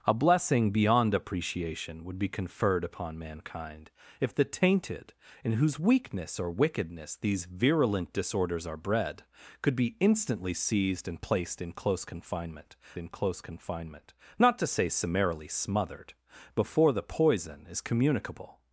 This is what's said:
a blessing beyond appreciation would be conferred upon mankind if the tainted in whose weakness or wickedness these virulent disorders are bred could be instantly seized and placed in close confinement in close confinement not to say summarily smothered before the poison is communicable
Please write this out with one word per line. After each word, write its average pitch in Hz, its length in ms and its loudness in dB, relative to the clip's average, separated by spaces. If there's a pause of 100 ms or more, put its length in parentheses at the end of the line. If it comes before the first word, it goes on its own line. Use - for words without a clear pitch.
a 113 100 4
blessing 131 560 4
beyond 107 420 6
appreciation 85 880 -4
would 90 140 -8
be 95 120 0
conferred 92 540 0
upon 82 360 -8
mankind 78 720 -12 (280)
if 127 140 -2
the 139 120 2
tainted - 680 -2 (300)
in 113 100 0
whose 139 260 2
weakness 170 600 0
or 90 100 -2
wickedness 85 680 -2
these 98 300 -2
virulent 101 640 2
disorders 87 540 -2
are 80 120 -6
bred 92 460 -2 (380)
could 139 140 0
be 120 240 -2
instantly 117 560 2
seized 95 520 0
and 85 140 -8
placed - 400 -2
in 85 120 -8
close 95 300 -2
confinement 82 720 -10 (220)
in 85 120 -8
close 95 300 -4
confinement 82 720 -10 (240)
not 240 220 4
to 170 80 0
say 95 220 0
summarily 85 580 0
smothered 90 680 -4 (440)
before 156 340 4
the 104 140 -2
poison 82 680 0
is 87 100 -6
communicable - 840 0 (100)